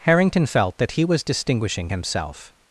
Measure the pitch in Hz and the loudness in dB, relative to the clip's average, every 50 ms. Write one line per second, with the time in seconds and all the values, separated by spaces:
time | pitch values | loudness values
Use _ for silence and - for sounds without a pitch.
0 | - 165 165 175 185 190 - 185 156 - - 131 101 92 - - 123 - - - | 4 4 4 6 4 4 2 2 0 2 2 2 2 2 0 -2 -2 -2 0 -2
1 | 165 175 170 151 - - 131 - - - 131 113 110 101 - - 87 87 95 90 | 0 2 0 0 0 -4 -4 -4 -2 -2 -2 0 -2 -2 -4 -4 -4 -4 -4 -4
2 | 85 - - 92 78 76 73 - - - _ _ _ _ | -4 -4 -4 -4 -4 -6 -10 -16 -20 -20 _ _ _ _